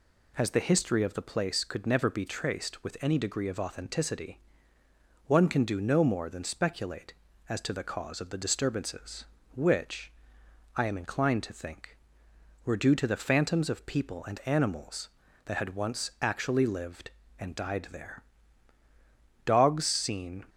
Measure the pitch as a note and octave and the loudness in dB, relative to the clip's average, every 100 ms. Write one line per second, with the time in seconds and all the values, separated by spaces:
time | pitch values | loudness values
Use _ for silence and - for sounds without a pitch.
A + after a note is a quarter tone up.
0 | _ _ _ - A2+ A#2+ - F3+ - A2+ | _ _ _ -2 2 2 4 2 4 2
1 | G2+ - - A2+ F#2+ - - A2 A2+ B2+ | 2 -2 -4 -2 0 -2 -4 -4 2 4
2 | A2+ G2+ F#2+ - D3 G2 - - G2 - | 2 0 -4 -4 -2 -2 -6 -8 -10 -4
3 | C#3 D#3 A2 G#2+ G2 F#2+ F#2 - F#2 - | 0 0 0 -2 -4 -2 -4 -6 -4 -4
4 | D#3 F#2 D#2+ - _ _ _ _ _ _ | -2 -4 -8 -14 _ _ _ _ _ _
5 | _ _ - D3 F3+ C#3+ A2+ G2+ G#2+ D3+ | _ _ 4 6 6 4 2 0 2 4
6 | D3+ F#2 E2+ F2 - - E3+ - F#2+ D#2 | 4 2 -2 -6 -8 -2 -2 -2 -8 -8
7 | - - _ _ - A2+ - F#2+ - - | -14 -20 _ _ -8 -6 -4 -8 -6 -8
8 | D2+ - F2+ G2 F#2+ - C3+ A2 - - | -8 -10 -8 -6 -4 0 0 0 -6 -10
9 | - - - _ _ B2+ E3 G2+ - - | -14 -16 -16 _ _ 0 2 2 0 -12
10 | - - - - - - - - A2+ G2 | -14 -20 -20 -20 -20 -20 -8 -2 0 -2
11 | E2+ - C#3 A#2 - - E2 E2 - - | -6 0 2 2 -2 -10 -12 -12 -18 -20
12 | _ _ - - - - - G#2+ C3 D3 | _ _ -20 -20 -20 -10 -2 2 4 4
13 | A#2+ G#2 - C3+ D3 E3+ D3 A2+ - C#3+ | 2 -2 2 2 4 0 0 -4 -4 -4
14 | - F2 F#2 G2+ - D3+ B2 D#2 - - | -4 -8 -10 -8 0 2 2 -2 -10 -12
15 | - _ _ _ - G#2 F#2+ F#2+ G#2 A#2+ | -12 _ _ _ -6 -4 -4 -4 -4 -4
16 | - _ A#2+ G2+ - C3 B2+ F#2 F2 F2 | -8 _ -2 0 0 2 2 0 -6 -10
17 | - - - - F#2 E2 F#2+ G2 F2 - | -18 -20 -20 -10 -8 -6 -4 -4 -6 -14
18 | - - _ _ _ _ _ _ _ _ | -14 -16 _ _ _ _ _ _ _ _
19 | _ _ _ _ - A2+ C#3 D#3 - - | _ _ _ _ 4 8 8 6 -2 -2
20 | - G2 F2+ F#2+ - | -2 -4 -6 -10 -12